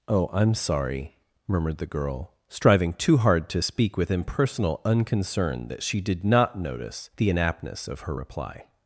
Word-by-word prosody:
"Oh, - - +2
I'm 105 +3 +3
sorry," 70 -7 -3 0.3
murmured 80 -5 -1
the - - -6
girl, 70 -3 -6 0.2
striving 90 -4 +5
too 160 - +4
hard 90 - +3
to 90 - -2
speak 105 +4 0
with 90 0 -1
impersonal 95 - -1
unconcern 110 - 0
that 65 - -9
she 105 - -1
did 95 -1 -3
not 120 +1 +4
notice 65 -10 -8
the 105 - +2
inaptness 85 -2 -2
of - - -9
her - - -6
reply. 65 0 -9
90 Hz, 165 wpm, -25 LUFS, 80-110 Hz, 0.3 s, striving